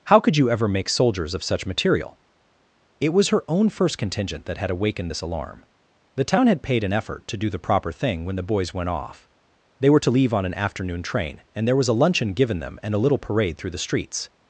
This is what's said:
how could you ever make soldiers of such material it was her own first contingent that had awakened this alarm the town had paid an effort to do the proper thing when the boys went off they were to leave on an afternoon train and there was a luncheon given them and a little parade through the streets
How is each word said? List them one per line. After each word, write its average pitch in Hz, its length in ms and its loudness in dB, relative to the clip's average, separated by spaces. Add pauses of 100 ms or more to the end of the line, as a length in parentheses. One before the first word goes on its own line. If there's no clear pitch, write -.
how 214 140 8
could 220 160 4
you 139 140 4
ever 113 180 2
make 95 220 0
soldiers 92 460 0
of 90 80 -6
such - 240 -4
material 95 520 -2 (800)
it 156 140 0
was 196 160 2
her 214 180 2
own 196 220 2
first - 280 0
contingent 92 480 -4
that 87 120 -6
had 95 140 -2
awakened 92 400 -2
this 78 120 -8
alarm 82 440 -8 (500)
the 135 100 0
town 247 220 4
had 196 160 2
paid 120 200 0
an 95 100 0
effort - 340 -4
to - 100 -8
do 104 120 -2
the 92 100 -4
proper 92 320 0
thing 87 340 -4
when 95 100 -4
the 92 80 -4
boys 95 300 -2
went 90 160 -4
off 73 400 -8 (500)
they 135 100 4
were 151 100 6
to 131 120 2
leave 123 240 2
on 98 120 0
an 90 80 -4
afternoon 90 480 -4
train 85 400 -6 (120)
and 110 140 -2
there 127 80 2
was 135 120 2
a 123 60 2
luncheon 120 400 2
given 110 260 0
them 71 220 -10
and 104 120 -4
a 101 60 2
little 135 180 2
parade 104 400 -2
through 92 140 -8
the 90 60 -10
streets - 520 -6 (200)